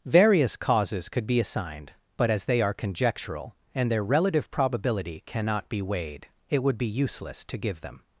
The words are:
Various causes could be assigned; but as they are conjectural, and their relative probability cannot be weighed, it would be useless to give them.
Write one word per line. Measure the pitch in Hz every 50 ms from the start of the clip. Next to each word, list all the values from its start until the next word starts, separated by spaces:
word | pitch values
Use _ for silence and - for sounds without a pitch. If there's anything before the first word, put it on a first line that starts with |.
| _
Various | 135 123 170 202 220 208 170 135 110 -
causes | - - - 123 110 101 - 110 92 85 -
could | - 127 110
be | 110 123 120
assigned; | 110 - - 110 92 82 76 76 - - - _ _ _ _
but | - 127 113
as | 110 101 -
they | - 123 120
are | 107 101 101
conjectural, | - - 101 92 - 127 117 - - - - 82 73 69 - - _ _ _ _
and | 131 127 120
their | 113 110 101
relative | 98 131 156 180 196 156 151 - _
probability | - - - - 135 113 95 127 113 101 87 87 80 - _
cannot | - - 113 107 107 107 104 - _
be | 110 104
weighed, | 98 92 104 90 82 76 73 71 - - _ _ _ _
it | 151 135 127
would | 139 123
be | 107 127
useless | 110 101 123 139 127 - - 95 - - - -
to | - -
give | 107 98 107 90 -
them. | - - 62 67 _ _ _ _